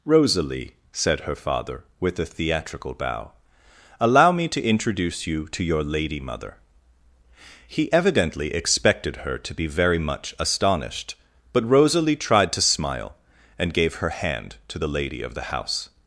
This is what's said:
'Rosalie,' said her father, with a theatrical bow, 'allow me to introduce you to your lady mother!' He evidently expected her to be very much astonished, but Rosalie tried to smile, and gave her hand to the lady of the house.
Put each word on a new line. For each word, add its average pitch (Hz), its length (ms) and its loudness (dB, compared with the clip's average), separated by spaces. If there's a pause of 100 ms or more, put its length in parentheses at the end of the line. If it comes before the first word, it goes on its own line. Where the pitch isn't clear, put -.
'Rosalie,' 92 680 2 (180)
said 78 300 0
her 73 140 -4
father, 64 480 -6 (160)
with 90 200 -2
a 82 60 0
theatrical 80 720 -4
bow, 62 360 -6 (680)
'allow 135 320 6
me 175 160 -2
to 156 140 -4
introduce 104 640 0
you 78 240 -4
to - 120 -6
your 80 200 0
lady 76 360 -4
mother!' 57 360 -10 (1120)
He - 240 -2
evidently 110 640 2
expected - 640 0
her 65 200 -6
to - 160 -12
be 82 140 -4
very 85 320 2
much 76 400 -6
astonished, - 760 -2 (360)
but 117 160 2
Rosalie 151 480 4
tried 101 380 2
to 95 80 -2
smile, 65 560 -2 (420)
and 87 140 -2
gave 82 220 2
her 82 140 -4
hand 60 460 -6 (140)
to - 100 -10
the 80 100 -2
lady 71 340 -4
of 62 120 -10
the 64 100 -8
house. - 460 -8 (180)